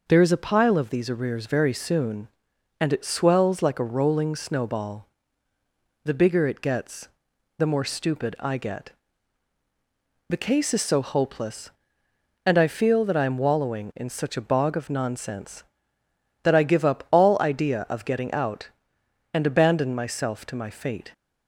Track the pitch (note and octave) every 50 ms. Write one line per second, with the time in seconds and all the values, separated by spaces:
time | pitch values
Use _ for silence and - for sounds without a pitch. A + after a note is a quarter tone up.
0 | _ - E3 E3+ F3+ E3 F3 E3 - - G#3 G#3+ A#3 A#3+ G#3 D#3+ C3 G#2+ C3+ B2
1 | A#2 B2 B2 A2+ B2+ B2 A#2 A2+ A2 - C#3+ D3 D#3 C#3 A#2+ - - - E3+ E3
2 | C3 A2+ G#2+ G#2 G#2 - _ _ _ _ _ _ _ _ _ _ D#3+ C#3+ C#3+ -
3 | - - - - F3+ E3+ F3 F#3 F#3 F#3 F#3 - F3 D3 C3+ - B2 A2+ A#2 C3
4 | C#3 D3+ D#3 D3+ D#3 D#3 D3+ - - - D#3 C3 A#2+ G#2+ A#2 A2 G#2 G#2 G#2 G#2
5 | - _ _ _ _ _ _ _ _ _ _ _ _ _ _ _ _ _ _ _
6 | _ D3 D3 C3 E3+ F#3 E3+ F3 D#3 C3+ A2+ - - C#3+ C3 A2+ - - - -
7 | - _ _ _ _ _ _ _ _ _ _ - D#3+ D#3 D3+ C#3 C3 - - -
8 | - E3 D#3 - B2 A2+ G2+ - - C#3 C3+ B2+ - G#2+ G2 F#2 - - _ _
9 | _ _ _ _ _ _ _ _ _ _ _ _ _ _ _ _ _ _ _ _
10 | _ _ _ _ _ _ F3 - - G3+ C4 D4 C#4+ - - G#3+ - - D#3+ C#3
11 | C3 - - C#3+ C3+ - - - A2+ G#2+ - - - - _ _ _ _ _ _
12 | _ _ _ _ _ _ _ _ _ F#3+ E3+ E3+ E3 D#3 - - A3 A3 A3+ A3+
13 | A3 G3+ F3 D#3 C#3 C3 C3 B2+ C3 C#3+ D3 D#3 C#3+ B2 A#2 G#2+ G#2 G2+ _ -
14 | B2 B2 - - - C#3 - C3+ A2 - C3+ C3 C#3 D#3 D3+ E3 C#3 - C#3+ C3+
15 | C3 B2 B2 - - - G#2 G2 - - - - - _ _ _ _ _ _ _
16 | _ _ _ _ _ _ _ _ _ E3+ D#3+ D#3+ D3+ C#3 E3+ D#3+ D#3 D3 C#3 -
17 | - _ - E3+ F#3 G3+ G3+ - - D#3 C#3+ C3 D#3 D3 B2+ G#2+ G2 - A#2 A2+
18 | - - C3 B2+ B2+ - - D3 C3+ A2 G#2+ - - - _ _ _ _ _ _
19 | _ _ _ _ _ _ - D#3+ D3 D3+ C3 E3 D#3+ E3 E3+ D#3+ C#3+ B2+ B2 B2
20 | A#2+ A#2+ - - C#3+ A2+ G#2+ - - - C3 B2 A#2 G#2+ - - - C#3 A2+ F#2
21 | - - _ _ _ _ _ _ _